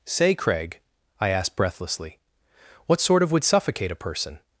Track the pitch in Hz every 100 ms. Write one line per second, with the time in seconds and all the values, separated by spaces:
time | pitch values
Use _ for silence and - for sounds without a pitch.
0 | - - 175 196 - 82 82 - _ _
1 | _ _ 104 95 90 - 92 - 87 -
2 | 80 - _ _ _ _ - - - 170
3 | - 180 175 160 - 202 - - 92 87
4 | 87 78 - 76 _ _